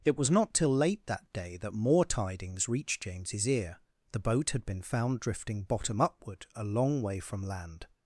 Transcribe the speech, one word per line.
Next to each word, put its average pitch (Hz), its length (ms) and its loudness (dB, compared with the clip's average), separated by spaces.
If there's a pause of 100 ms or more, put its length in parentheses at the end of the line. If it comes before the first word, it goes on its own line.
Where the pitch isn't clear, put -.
It 143 140 4
was 139 140 4
not 208 220 4
till 143 200 6
late 156 320 2
that - 260 -6
day 90 260 -8
that 98 160 -8
more 127 320 6
tidings 95 640 -4
reached - 360 -2
James's 95 440 -4
ear. 107 320 -2 (340)
The 117 60 -2
boat 120 300 2
had 127 160 -2
been 95 160 -4
found 123 380 0
drifting 104 440 -4
bottom 110 380 0
upward - 540 -2
a 110 80 -6
long 127 380 2
way 98 180 -2
from 98 260 -6
land. 87 400 -10 (200)